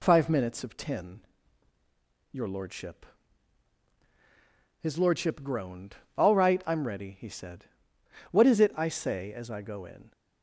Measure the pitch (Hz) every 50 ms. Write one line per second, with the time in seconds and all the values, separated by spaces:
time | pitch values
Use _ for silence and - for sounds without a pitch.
0 | - - 170 165 143 156 160 143 120 117 - - - 117 - - - 156 135 98
1 | 87 90 90 110 _ _ _ _ _ _ _ _ _ _ _ _ _ _ _ _
2 | _ _ _ _ _ _ - 135 120 98 95 95 95 92 - - - 87 82 _
3 | - - _ _ _ _ _ _ _ _ _ _ _ _ _ _ _ _ _ _
4 | _ _ _ _ _ _ _ _ _ _ _ _ _ _ _ _ - 160 139 160
5 | 185 180 170 - - 170 - - 135 139 131 110 95 92 92 90 95 98 - -
6 | _ _ _ - 160 202 214 196 185 185 185 180 - 165 165 160 147 120 101 92
7 | 101 95 92 _ 123 104 - - - 90 87 90 - _ _ _ _ _ _ _
8 | _ _ - - - - - 185 247 269 240 196 214 202 - - 160 165 - -
9 | - 135 107 92 92 104 104 120 117 113 113 104 101 110 104 101 90 87 90 -
10 | - - _ _ _ _ _ _